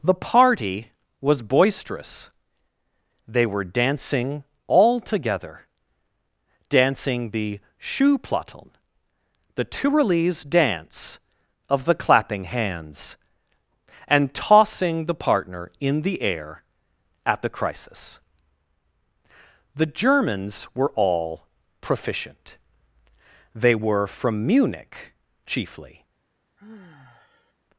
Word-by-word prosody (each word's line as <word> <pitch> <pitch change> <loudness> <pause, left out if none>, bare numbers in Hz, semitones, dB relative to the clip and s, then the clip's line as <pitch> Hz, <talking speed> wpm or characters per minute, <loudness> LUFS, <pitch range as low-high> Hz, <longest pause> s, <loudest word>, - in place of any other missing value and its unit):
The 185 - +4
party 185 - +3 0.3
was 140 -2 +2
boisterous; 180 - 0 1.0
they 120 +1 +2
were 100 -3 -3
dancing 135 +6 -1 0.2
all 230 +7 +6
together, 180 - -5 1.0
dancing 130 -3 +2
the 105 -2 -5 0.2
Schuhplatteln, 280 0 -1 0.9
the - - -2
Tyrolese 180 - +1
dance 110 - 0 0.5
of 140 -1 0
the 170 +2 +3
clapping 105 - +3
hands 85 - -5 0.9
and 145 -1 +3
tossing 190 -6 +4
the 170 -3 -4
partner 90 -2 -1
in 140 +3 -1
the 190 -1 -3
air 80 -5 -4 0.6
at - - 0
the - - -3
crisis. - - -8 1.5
The 160 +2 0
Germans 150 - 0
were 135 +2 0
all 85 -6 -1 0.3
proficient, - - -6 1.0
they 120 +1 +5
were 105 -2 0
from 110 +1 -3
Munich 265 +9 0 0.3
chiefly. - - -7
135 Hz, 85 wpm, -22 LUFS, 105-175 Hz, 1.5 s, all